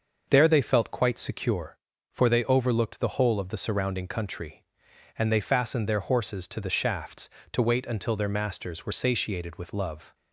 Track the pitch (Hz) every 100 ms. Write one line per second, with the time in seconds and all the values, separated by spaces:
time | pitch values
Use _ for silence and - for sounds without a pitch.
0 | _ _ _ 139 156 151 - 123 107 -
1 | 127 120 - - - 95 78 _ _ _
2 | _ - 123 117 110 131 123 117 113 -
3 | 117 - 123 104 95 104 - 101 98 92
4 | 90 - 104 - 80 - _ _ _ -
5 | - - 110 110 - 127 120 123 107 104
6 | - 123 - 98 - - 95 - 120 92
7 | - - - - - - 113 123 123 110
8 | - 104 104 101 104 - 92 82 - -
9 | 127 120 - 90 85 80 - 101 90 76
10 | - _ _